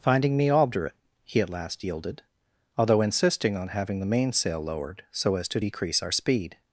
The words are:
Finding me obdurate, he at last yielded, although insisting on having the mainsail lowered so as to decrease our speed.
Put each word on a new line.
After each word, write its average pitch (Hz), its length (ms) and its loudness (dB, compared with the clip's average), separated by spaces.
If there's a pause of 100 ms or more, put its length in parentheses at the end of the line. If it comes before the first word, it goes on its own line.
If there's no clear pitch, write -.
Finding 135 320 2
me 143 140 2
obdurate, 123 460 2 (280)
he - 180 0
at 90 80 -2
last 87 360 -8
yielded, 87 400 -8 (540)
although 110 240 6
insisting 107 560 2
on 92 120 -6
having 98 300 -4
the 98 60 -4
mainsail 110 560 0
lowered 78 500 -8
so 98 260 0
as 87 120 -6
to 110 120 -2
decrease 101 440 -2
our 85 100 -6
speed. 104 440 -2 (160)